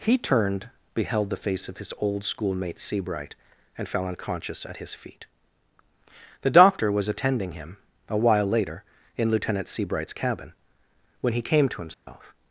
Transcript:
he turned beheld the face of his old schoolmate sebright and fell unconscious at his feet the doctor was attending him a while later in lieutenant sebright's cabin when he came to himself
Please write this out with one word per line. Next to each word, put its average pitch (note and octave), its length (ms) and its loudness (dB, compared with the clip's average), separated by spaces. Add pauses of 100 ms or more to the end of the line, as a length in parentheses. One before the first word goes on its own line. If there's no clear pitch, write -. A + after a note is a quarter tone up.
he A#3+ 160 4
turned G2+ 520 2 (260)
beheld G#2+ 340 0
the G2+ 140 -4
face F#2+ 260 -2
of F#2+ 80 -12
his - 220 -10
old G2+ 240 0
schoolmate F#2 560 -2
sebright F2 560 -4 (420)
and G#2 100 -4
fell F#2 200 -2
unconscious F2+ 580 -6
at F2+ 120 -10
his - 180 -6
feet - 320 -18 (1120)
the C3+ 80 2
doctor D3+ 420 6
was G2+ 160 2
attending G#2+ 440 -2
him D#2 260 -12 (320)
a A2 80 0
while G#2+ 300 4
later G2 360 0 (320)
in A2+ 140 0
lieutenant G#2 380 0
sebright's F2+ 460 -2
cabin F2 400 -4 (680)
when A#2+ 120 2
he A#2 100 -2
came D3 260 4
to - 120 -6
himself - 520 -14 (160)